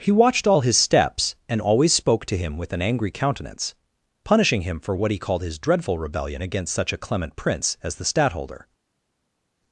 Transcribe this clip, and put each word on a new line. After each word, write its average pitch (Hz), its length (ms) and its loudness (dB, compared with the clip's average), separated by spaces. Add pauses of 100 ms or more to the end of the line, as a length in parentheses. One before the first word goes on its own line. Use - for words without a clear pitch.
He 202 80 2
watched 226 360 4
all 190 140 6
his 120 180 2
steps, - 560 2 (120)
and 110 140 -2
always 113 320 4
spoke - 320 0
to 101 120 -4
him 80 200 -4
with 85 160 -8
an 87 80 -4
angry 107 300 -2
countenance; - 640 -6 (480)
punishing 175 380 4
him 82 180 -4
for 98 160 -4
what 104 160 0
he 98 80 -2
called 90 240 -2
his 80 160 -8
dreadful 147 400 0
rebellion 73 420 -6
against 92 320 -6
such - 180 -2
a 98 60 -6
clement 87 380 -6
prince - 480 -4
as - 140 -6
the 92 80 -10
Stadtholder. 85 600 -2 (1040)